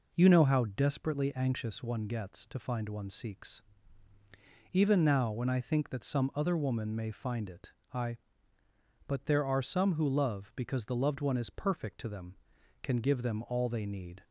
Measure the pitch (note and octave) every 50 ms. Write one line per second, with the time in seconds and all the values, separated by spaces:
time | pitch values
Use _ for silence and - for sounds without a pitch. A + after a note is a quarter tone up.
0 | _ _ _ - F3 F#3+ F3+ E3+ D3+ C3+ C#3 B2+ A#2+ G#2+ G2 - C#3 C#3+ - -
1 | - D#3 D3 C#3 C#3 C#3 - B2+ C3 C3 B2 - - A2+ G#2+ - - A#2 A#2+ A2
2 | G#2+ G2+ A#2 A2+ G2+ F#2 - - - _ - B2 - - A#2+ A2+ G#2+ G#2 G#2 G#2
3 | G2+ G2 - - - A2+ G2 _ - - - - _ _ - _ _ - - -
4 | - - - - _ _ - _ - - - - _ _ - F#3 G3 G3 G#3 F#3
5 | D#3+ D3+ C#3+ C3+ B2 A2+ G#2+ A2+ B2 B2+ B2+ B2+ - - D#3+ D3+ C#3+ - - B2
6 | - - - C#3+ C3 C#3 _ D3 D3+ F3 F3 E3 D3 C3+ A#2+ A2+ G#2+ G#2+ A2 A2+
7 | A2+ A2 G#2+ - - B2+ A#2+ A#2 G#2+ F#2+ F2 E2+ - - _ _ _ _ - B2+
8 | A#2+ A#2+ A#2 - _ _ _ _ _ _ _ _ _ _ _ _ _ _ _ _
9 | - - C#3+ C3 _ - D3+ D3 C#3+ C3+ C3+ C3+ B2+ - - F3+ G3 G3+ E3 D3+
10 | D#3 C#3+ C3+ D3 C#3+ B2 G#2 G2 G2 - _ - A#2+ - C#3+ B2+ A2 - B2 A#2+
11 | C3 D3 C#3+ - C#3+ C#3 B2+ B2 A#2+ - _ - - G3+ F3+ - - G#2 _ -
12 | - A2 G#2 F#2+ F2 F2+ F#2 - _ _ _ _ _ _ _ _ - - B2 A#2+
13 | A2+ C3+ C#3 B2 A#2 A#2+ A2 G#2+ A2 - B2 B2 B2 A#2+ A#2+ A2+ G#2 G2+ G2+ F#2+
14 | F#2 F2 F2 F#2 - _